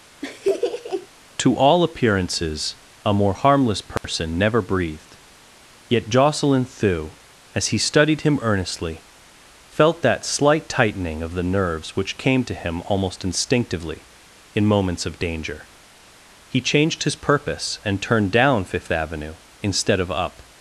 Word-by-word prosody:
To - - +4
all 175 0 +6
appearances 95 - -1 0.3
a 105 - +3
more 100 -1 +2
harmless 135 -3 +3
person 85 0 -5
never 110 +3 +3
breathed, 85 -7 -5 0.7
yet 115 -2 +1
Jocelyn 135 +1 +3
Thew, 95 -11 -3 0.4
as - - +1
he - - 0
studied 150 +7 +4
him 150 -2 +2
earnestly, 90 -6 -3 0.6
felt 160 +2 +2
that - - +2
slight 150 +2 +2
tightening 85 -6 -1
of 80 +2 -8
the 90 -1 -3
nerves 90 -4 -2
which 95 0 -3
came 130 -3 +2
to 105 - -7
him 85 -1 -6
almost 95 -2 -3
instinctively 90 - -2 0.5
in 105 -1 +2
moments 95 -3 +1
of 85 - -9
danger. 80 -4 -6 0.8
He 130 - -1
changed 155 +2 +2
his 150 -1 0
purpose 145 -1 -1
and 100 -2 -2
turned 105 -3 +1
down 120 -5 +4
Fifth - - -6
Avenue 80 0 -4 0.3
instead 100 -3 +1
of - - -5
up. - - -4
100 Hz, 135 wpm, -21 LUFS, 85-130 Hz, 0.8 s, all